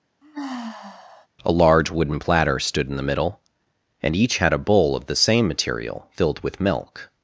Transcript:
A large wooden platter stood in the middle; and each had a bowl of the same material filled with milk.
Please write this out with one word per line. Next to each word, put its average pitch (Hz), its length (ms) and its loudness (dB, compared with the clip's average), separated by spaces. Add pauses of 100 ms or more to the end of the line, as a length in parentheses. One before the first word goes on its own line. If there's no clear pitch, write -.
(1500)
A 87 60 2
large 82 380 4
wooden 76 300 2
platter 76 400 2
stood 71 280 -4
in 69 100 -6
the 67 40 -6
middle; 73 380 -2 (640)
and 80 120 -2
each 110 240 0
had 85 140 2
a 73 60 0
bowl 76 360 2
of 65 120 -6
the 73 100 -6
same 113 320 2
material 58 640 -6
filled 76 300 -2
with - 180 -6
milk. 82 500 -4 (140)